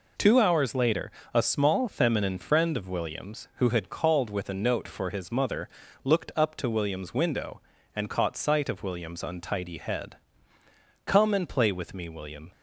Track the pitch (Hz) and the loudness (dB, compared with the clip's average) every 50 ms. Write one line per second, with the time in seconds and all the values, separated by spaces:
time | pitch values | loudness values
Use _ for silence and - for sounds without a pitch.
0 | _ _ _ - - 196 233 262 220 180 175 156 139 123 - 127 123 120 107 92 | _ _ _ 4 4 6 6 6 6 4 4 2 0 0 0 0 2 2 2 0
1 | - 98 - - - - - 117 - - - 143 143 147 165 233 262 220 - - | -4 -6 -12 -18 -20 2 2 2 2 2 0 2 4 4 4 2 0 -4 0 2
2 | 135 120 117 107 104 95 95 87 - - 151 160 165 170 156 120 92 92 92 87 | 2 4 4 2 2 0 -2 -4 0 2 2 2 2 2 -2 -4 -4 -4 -4 -4
3 | 85 78 78 80 - 98 107 - - _ _ - 123 120 113 110 95 - - - | -4 -4 -6 -8 -10 -10 -12 -14 -16 _ _ 0 2 2 2 0 -2 -2 -6 0
4 | - 160 160 147 123 110 101 101 92 - 95 95 104 120 127 107 - - - - | 2 2 4 2 0 0 -2 -4 -2 -2 -4 0 0 0 0 0 -4 -8 -6 -4
5 | 98 90 - 98 90 - 117 131 135 117 - 76 87 - - - - - - - | -4 -4 -4 -6 -6 -4 -2 -2 -2 0 -2 -6 -6 -8 -12 -20 -20 -20 -20 -10
6 | _ 131 151 165 - - - - 156 156 - - - 120 110 110 104 101 95 95 | _ 0 0 0 0 -6 0 0 0 0 0 -4 -4 -2 0 0 0 0 -2 -4
7 | 95 - - 123 165 175 135 - 78 82 82 - _ _ _ _ _ _ _ 107 | -6 -4 -2 0 0 0 0 -2 -4 -6 -12 -14 _ _ _ _ _ _ _ -6
8 | 104 101 - - 110 - - - - - 151 151 143 - 104 - - 95 90 87 | -6 -2 0 0 0 0 0 -2 -2 0 0 0 0 -2 -6 -4 -6 -6 -6 -6
9 | 85 82 85 85 - 78 92 90 - - 107 92 - 87 85 80 - - 101 80 | -8 -8 -8 -8 -6 -6 -6 -8 -4 -4 -4 -4 -4 -6 -10 -8 -6 -4 -4 -4
10 | 69 65 - - _ _ _ _ _ _ _ _ _ - _ _ _ _ _ _ | -6 -10 -16 -20 _ _ _ _ _ _ _ _ _ -20 _ _ _ _ _ _
11 | _ - - 202 214 214 208 196 180 - - 139 117 107 95 90 85 - - 92 | _ 4 4 6 6 6 2 0 -2 0 2 2 2 4 2 0 -4 -6 -6 -8
12 | 87 82 80 80 76 76 76 73 78 85 _ _ | -8 -8 -8 -8 -10 -10 -10 -12 -14 -16 _ _